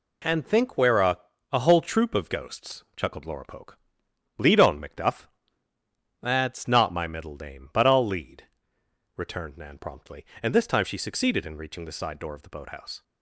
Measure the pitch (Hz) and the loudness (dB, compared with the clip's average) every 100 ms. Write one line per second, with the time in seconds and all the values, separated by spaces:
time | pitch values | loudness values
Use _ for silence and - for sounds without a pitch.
0 | _ _ 156 165 - 220 247 - 127 110 | _ _ -2 -2 2 0 2 2 4 6
1 | 92 87 _ _ _ 127 135 170 - 220 | 4 2 _ _ _ 0 6 6 6 0
2 | 233 104 87 85 62 - - - _ - | 2 -2 -2 -8 -8 -14 -16 -18 _ -6
3 | 98 87 82 71 - - - _ _ _ | -6 -4 -10 -10 -10 -16 -18 _ _ _
4 | _ _ _ - 120 208 127 73 71 - | _ _ _ 0 2 6 6 4 -10 -2
5 | 90 - - _ _ _ _ _ _ _ | -2 -2 -20 _ _ _ _ _ _ _
6 | _ _ 123 131 131 - - 120 98 87 | _ _ -2 -2 -2 -6 2 4 4 0
7 | 82 80 78 73 73 69 67 - 123 135 | -6 -8 -10 -12 -14 -14 -4 2 4 4
8 | 113 92 67 - _ _ _ _ _ _ | 2 -4 -8 -20 _ _ _ _ _ _
9 | _ - 87 95 80 71 73 73 - 69 | _ -10 -8 -8 -10 -12 -18 -12 -12 -14
10 | _ 71 _ - 117 214 - 113 95 98 | _ -18 _ -6 0 0 2 -2 -2 -6
11 | - - 254 151 80 78 80 - 80 - | -8 -2 -2 -2 -6 -12 -12 -10 -12 -8
12 | 80 76 80 73 - 78 69 - - - | -8 -8 -10 -10 -14 -14 -12 -14 -14 -18
13 | _ _ | _ _